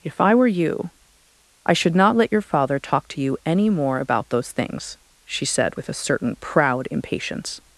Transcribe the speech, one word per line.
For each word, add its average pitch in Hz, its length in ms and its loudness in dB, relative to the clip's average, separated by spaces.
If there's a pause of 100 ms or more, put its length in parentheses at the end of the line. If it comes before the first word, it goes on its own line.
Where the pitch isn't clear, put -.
"If - 160 -10
I 214 160 6
were 254 120 6
you, 175 420 0 (760)
I 175 80 4
should 170 220 2
not 196 200 6
let 226 160 2
your 214 100 2
father 139 380 0
talk - 300 -2
to - 120 -8
you 135 240 -2
any 190 240 2
more 139 300 0
about 123 300 -2
those 123 220 -2
things," - 460 -8 (260)
she - 220 -6
said - 320 0
with - 140 -10
a - 40 -8
certain - 440 -2
proud 131 540 0
impatience. - 720 -8 (160)